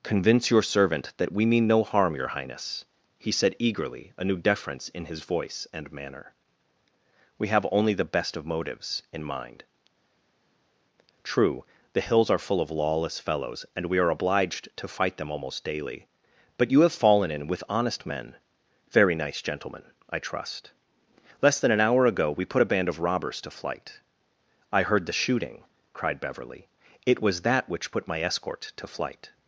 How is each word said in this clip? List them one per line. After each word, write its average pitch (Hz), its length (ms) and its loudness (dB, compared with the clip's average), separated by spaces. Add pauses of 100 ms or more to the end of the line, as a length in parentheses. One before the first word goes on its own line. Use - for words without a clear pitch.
"Convince 110 460 4
your 110 140 6
servant 82 540 0
that - 140 -2
we 104 140 0
mean 117 220 4
no 110 160 4
harm, 95 320 2
your 65 140 -6
highness," 67 560 -10 (340)
he 110 120 -4
said - 280 2
eagerly, 78 580 -4
a 92 60 -6
new 95 120 2
deference 87 540 -2
in 85 160 -10
his 80 180 -10
voice - 480 -4
and 73 200 -10
manner. 69 420 -14 (1040)
"We 104 120 -2
have 104 220 2
only 107 220 2
the 90 180 -2
best - 240 -2
of 78 100 -8
motives 78 680 -6
in 78 120 -8
mind. 65 400 -10 (1600)
True, 82 420 0 (300)
the 95 80 2
hills 113 260 4
are 95 100 4
full 95 220 0
of 76 80 -2
lawless 78 500 -2
fellows 67 460 -6 (100)
and 87 120 -6
we 92 100 0
are 90 140 4
obliged 92 680 0
to - 120 -10
fight - 280 -2
them 76 140 -6
almost 69 340 -8
daily, 71 440 -8 (500)
but 120 120 2
you 135 100 8
have 165 120 6
fallen 104 380 4
in 73 160 -4
with 87 240 -4
honest 117 340 -2
men 62 320 -10 (540)
very 98 240 6
nice 76 260 -6
gentlemen, - 440 -8 (260)
I 82 80 -4
trust. - 540 -10 (680)
Less 139 180 4
than 127 120 2
an 107 100 4
hour 123 240 4
ago 87 260 2
we 87 140 -4
put 131 180 2
a 120 40 8
band 95 240 2
of 82 100 -6
robbers 85 420 -2
to - 100 -12
flight" - 500 -12 (720)
"I 98 100 4
heard 98 220 2
the - 80 -4
shooting," 73 500 -4 (300)
cried 76 260 -4
Beverly. 64 480 -10 (380)
"It 123 160 4
was 90 220 0
that 120 260 0
which - 240 -6
put - 160 -4
my 80 160 -4
escort - 540 -6
to - 100 -12
flight." - 440 -10 (160)